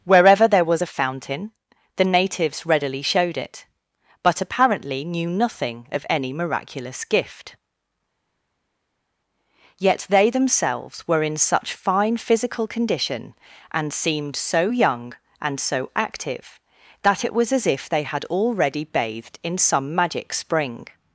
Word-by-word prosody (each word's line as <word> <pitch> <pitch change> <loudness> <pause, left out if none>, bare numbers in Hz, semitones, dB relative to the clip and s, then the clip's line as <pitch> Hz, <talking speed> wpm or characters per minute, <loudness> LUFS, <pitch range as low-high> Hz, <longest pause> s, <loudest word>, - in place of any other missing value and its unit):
Wherever 195 +4 +8
there 195 -6 +5
was 170 +1 +1
a 180 - -1
fountain, 135 - -4 0.4
the 190 - +4
natives 180 -4 +1
readily 140 -4 +1
showed 175 +3 +1
it, - - -9 0.6
but 180 +1 +3
apparently 140 - +1
knew 170 0 -4
nothing 170 - -3
of 145 - -4
any 130 -4 -1
miraculous 140 -5 -5
gift; - - -2 2.2
yet 190 -1 +1
they 200 +3 +6
themselves 260 +1 0
were 160 -2 +2
in 155 0 -2
such 155 - +2
fine 205 +4 +1
physical 230 0 0
condition, 230 +2 -3 0.4
and 155 -2 -2
seemed 150 -3 -2
so 175 +3 +1
young 120 - 0 0.2
and 145 -2 -3
so - - -2
active, - - -5 0.4
that 200 +2 +3
it 230 - -3
was 235 0 +1
as 265 -3 +1
if 135 - 0
they 155 -3 0
had 145 +1 -5
already 180 - 0
bathed 115 -7 -5
in 175 +2 -4
some 140 -3 +3
magic 175 -2 -1
spring. 150 -8 -2
170 Hz, 135 wpm, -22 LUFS, 145-200 Hz, 2.2 s, Wherever